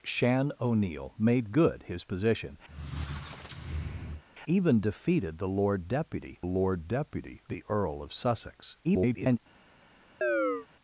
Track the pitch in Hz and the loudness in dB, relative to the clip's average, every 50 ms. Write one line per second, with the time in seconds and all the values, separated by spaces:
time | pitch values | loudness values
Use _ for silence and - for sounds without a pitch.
0 | - - - - 127 120 123 131 135 147 - - 120 123 117 107 101 90 78 69 | -8 -6 0 2 4 4 4 4 2 0 -2 -2 0 2 4 4 2 2 -2 -6
1 | 67 67 - - 110 117 120 131 117 101 107 151 170 131 - - - - 92 87 | -8 -10 -2 2 4 4 4 4 2 2 4 4 4 4 2 0 -8 -8 -8 -8
2 | - - 101 90 98 113 110 - - 80 71 - - - 73 73 73 71 71 76 | -4 -6 -4 0 2 2 2 2 -2 -12 -14 -16 -20 -18 -14 -12 -10 -8 -6 -6
3 | 76 67 71 73 - - - - - - - - - - 78 78 - - - - | -6 -4 -6 -6 -6 -6 -8 -8 -8 -10 -10 -10 -8 -6 -4 -4 -4 -4 -8 -8
4 | - - 78 76 - - - - - - 170 202 180 170 123 110 98 104 98 - | -8 -10 -10 -12 -14 -18 -20 -12 -2 0 2 4 6 6 4 6 4 2 -2 0
5 | - 170 180 160 95 80 80 82 98 95 95 98 101 101 101 95 85 87 117 143 | 0 0 2 2 0 -2 -6 -4 -4 -2 2 2 2 2 2 0 -2 -2 -2 -4
6 | 160 _ - 76 65 67 - - - 90 90 95 95 95 95 87 80 82 110 131 | -2 _ -6 -8 -8 -10 -12 -6 -4 -2 2 2 2 2 0 -2 -2 -4 -2 -4
7 | 156 _ - 80 - 67 - - _ - 98 90 - - 104 107 98 82 73 73 | -2 _ -6 -8 -8 -8 -16 -16 _ -8 -8 -8 -4 -2 -2 0 0 -2 -4 -6
8 | 73 76 - - - 123 117 - - - - - - - - _ _ 160 196 190 | -10 -10 -10 -4 -2 -2 -2 -2 -4 -16 -16 -18 -20 -20 -20 _ _ 0 2 4
9 | 185 233 120 170 202 254 247 - _ _ _ - - - _ _ _ _ - _ | 4 2 0 2 2 2 2 2 _ _ _ -20 -20 -20 _ _ _ _ -20 _
10 | - - - - - 605 571 320 311 302 - - - _ - _ | -20 -20 -6 -2 0 2 2 2 2 0 0 -2 -8 _ -20 _